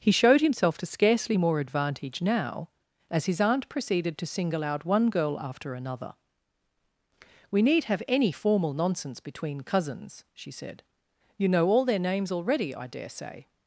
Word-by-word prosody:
He 215 Hz, -, +5 dB
showed 250 Hz, +8 st, +7 dB
himself 230 Hz, -, +2 dB
to 180 Hz, -, -6 dB
scarcely 220 Hz, +4 st, +3 dB
more 170 Hz, -4 st, +2 dB
advantage 145 Hz, -1 st, -4 dB
now, 190 Hz, -4 st, -2 dB, 0.4 s
as 165 Hz, -3 st, 0 dB
his 185 Hz, +1 st, -1 dB
aunt 240 Hz, +5 st, +2 dB
proceeded 175 Hz, -, -3 dB
to 175 Hz, -, -6 dB
single 165 Hz, -1 st, -3 dB
out 145 Hz, 0 st, -4 dB
one 210 Hz, +6 st, +3 dB
girl 155 Hz, -8 st, -1 dB
after 140 Hz, 0 st, -9 dB
another. 130 Hz, 0 st, -9 dB, 1.4 s
'We 200 Hz, +1 st, +3 dB
need 310 Hz, +6 st, +5 dB
have 205 Hz, -3 st, -2 dB
any 255 Hz, -5 st, +3 dB
formal 185 Hz, -4 st, 0 dB
nonsense 165 Hz, -5 st, -3 dB
between 145 Hz, -1 st, -9 dB
cousins,' 150 Hz, -2 st, -4 dB
she -, -, -14 dB
said; -, -, -13 dB, 0.5 s
'you 195 Hz, -1 st, +1 dB
know 175 Hz, -2 st, +3 dB
all 240 Hz, +6 st, +5 dB
their 245 Hz, -6 st, +1 dB
names 190 Hz, +1 st, -2 dB
already, 175 Hz, -, -2 dB
I 125 Hz, -, -10 dB
dare 125 Hz, -, -11 dB
say. -, -, -12 dB
180 Hz, 165 wpm, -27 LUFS, 150-210 Hz, 1.4 s, showed